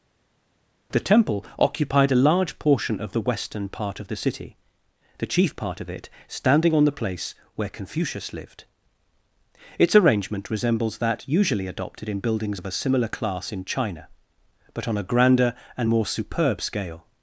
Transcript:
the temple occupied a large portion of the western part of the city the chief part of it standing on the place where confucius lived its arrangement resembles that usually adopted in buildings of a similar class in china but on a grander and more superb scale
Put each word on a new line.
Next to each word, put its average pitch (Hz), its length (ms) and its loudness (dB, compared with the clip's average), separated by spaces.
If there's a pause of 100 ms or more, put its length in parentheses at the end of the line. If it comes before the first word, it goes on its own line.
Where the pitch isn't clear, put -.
(920)
the - 80 0
temple 190 460 2 (120)
occupied 139 540 2
a 127 120 6
large 170 360 2
portion 127 400 2
of 101 120 -6
the 113 100 0
western 104 480 -4
part 104 300 -6
of 101 80 -10
the 110 80 -4
city - 420 -6 (640)
the 117 80 -2
chief 175 280 2
part 92 260 -6
of 87 80 -8
it 90 200 -10 (180)
standing 156 460 2
on 151 120 6
the 143 60 4
place 95 440 -6 (200)
where 101 140 -2
confucius - 640 -6
lived - 300 -14 (1120)
its 170 180 4
arrangement 110 540 4
resembles 113 480 0
that 113 300 -2
usually 131 400 0
adopted 95 420 -8
in 101 100 -4
buildings 107 400 -2
of 92 80 -12
a 95 60 -6
similar 131 380 0
class 95 420 -6
in 92 140 -6
china 98 420 -6 (680)
but 113 120 -6
on 110 100 -2
a 101 60 -2
grander 123 520 4 (220)
and 113 140 0
more 113 180 2
superb 113 560 -2
scale 85 440 -8 (180)